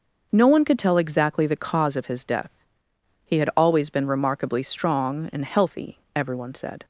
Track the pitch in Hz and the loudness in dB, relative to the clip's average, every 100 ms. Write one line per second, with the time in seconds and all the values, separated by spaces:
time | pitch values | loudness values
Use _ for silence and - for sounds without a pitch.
0 | _ _ _ 208 247 302 302 277 190 175 | _ _ _ 4 6 6 4 2 4 2
1 | 160 151 151 - 151 151 - 165 151 135 | 2 0 0 0 -2 -2 -2 0 0 -2
2 | - 127 - 120 - _ _ _ _ _ | -6 -10 -4 -6 -6 _ _ _ _ _
3 | _ _ _ 160 143 - 165 160 147 143 | _ _ _ 0 2 4 4 2 0 -2
4 | 139 135 139 135 135 120 135 - 175 139 | -2 0 -2 -2 -4 -4 -4 -4 -2 0
5 | 131 147 160 151 139 - 180 - 117 - | -2 -4 -8 -8 -2 0 0 -2 -14 -16
6 | _ 147 139 127 123 131 - - | _ -6 -4 -6 -10 -10 -12 -12